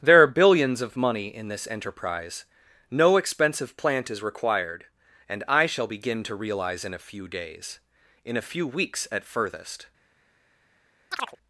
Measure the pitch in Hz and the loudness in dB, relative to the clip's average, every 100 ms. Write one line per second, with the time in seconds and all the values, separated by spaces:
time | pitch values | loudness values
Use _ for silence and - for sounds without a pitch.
0 | 143 170 147 143 196 175 135 123 120 127 | 10 10 8 8 6 6 4 0 -4 0
1 | 127 113 98 - 107 104 - 110 104 - | 0 0 -6 -12 -10 -10 -8 -8 -8 -8
2 | 92 85 85 - - _ _ _ _ 135 | -6 -6 -8 -14 -18 _ _ _ _ 4
3 | 170 190 - - 151 147 131 - 156 135 | 6 6 2 0 0 0 -10 -4 -2 0
4 | 120 104 104 - 117 104 85 85 - _ | -4 -6 -8 -4 0 0 -2 -10 -18 _
5 | _ _ - 101 - 147 160 - 110 107 | _ _ -12 -10 0 2 2 -2 -6 -4
6 | 120 113 101 101 107 101 90 90 101 90 | -6 -6 -6 -8 -6 -4 -4 -6 -10 -12
7 | - 101 92 92 85 78 - - _ _ | -14 -14 -10 -10 -12 -14 -16 -18 _ _
8 | _ _ - 120 - 170 156 143 190 - | _ _ -6 -6 -6 -6 -4 -4 -6 -6
9 | - 104 - 120 101 82 - - - _ | -6 -8 -6 -4 -4 -6 -16 -18 -20 _
10 | _ _ _ _ _ _ _ _ _ _ | _ _ _ _ _ _ _ _ _ _
11 | _ - - - | _ -8 -8 -12